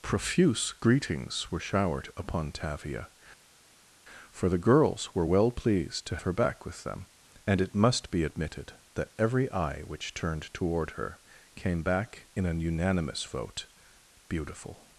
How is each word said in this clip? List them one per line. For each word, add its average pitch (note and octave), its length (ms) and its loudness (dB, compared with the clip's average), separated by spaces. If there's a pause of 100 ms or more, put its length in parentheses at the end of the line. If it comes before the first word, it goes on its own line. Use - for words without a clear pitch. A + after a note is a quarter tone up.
Profuse - 720 2
greetings - 760 2
were F2 80 -2
showered F2+ 580 0
upon D#2+ 340 -4
Tavia, D2 580 -6 (1200)
for - 180 2
the F2+ 80 4
girls A2+ 580 4
were F2 100 2
well G2 280 4
pleased - 560 0
to - 140 -4
her F#2 120 0
back - 320 -2
with - 180 -12
them, C#2 240 -10 (380)
and G2 160 4
it F#2+ 140 -2
must A2+ 360 4
be F2 120 2
admitted - 500 -6 (220)
that - 240 -4
every B2+ 320 2
eye D2 300 -2
which - 320 -10
turned D#2+ 400 -4
toward E2 380 0
her - 280 -8 (360)
came F2 280 -2
back F#2 520 -2
in F#2+ 100 0
an E2 160 0
unanimous E2 600 0
vote - 440 -8 (640)
"beautiful." - 560 -8 (140)